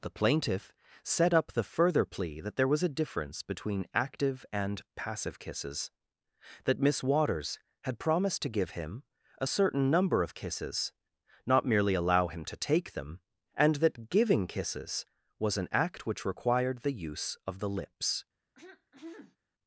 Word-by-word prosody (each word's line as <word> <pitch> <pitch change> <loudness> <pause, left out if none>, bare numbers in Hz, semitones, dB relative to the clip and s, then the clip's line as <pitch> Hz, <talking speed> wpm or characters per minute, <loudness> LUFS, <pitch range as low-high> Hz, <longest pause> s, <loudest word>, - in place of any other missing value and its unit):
The - - -6
plaintiff 145 -10 +1 0.3
set 170 +1 +4
up 165 -1 +4
the - - +1
further 175 +2 +3
plea 80 -5 -6
that 105 - -7
there 130 0 +4
was 150 +5 +2
a 180 - +3
difference 125 - -4
between 100 -4 -4
active 135 0 0
and 100 -1 -2
passive - - -5
kisses; 70 +1 -5 0.7
that 130 - +2
Miss 140 0 +3
Waters 140 - +1 0.2
had 130 -3 -4
promised 175 +4 +2
to 110 - -3
give 95 -4 0
him 85 - -8 0.3
a 135 - -2
certain 140 -3 +3
number 175 - +4
of - - -6
kisses, - - -3 0.5
not 130 +1 +5
merely 105 -5 +4
allow 90 0 +4
him 80 0 -9
to - - -7
take - - +1
them, 80 +6 -8 0.4
and 150 +2 +6
that 135 -7 +1
giving 195 - +4
kisses - - -4 0.3
was 105 -1 0
an 90 -2 -2
act - - 0
which - - -3
required 125 +1 +1
the 140 +3 -1
use 80 - -4
of 95 -1 -6
the 100 - -2
lips. 100 0 -2
120 Hz, 155 wpm, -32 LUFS, 95-145 Hz, 0.7 s, and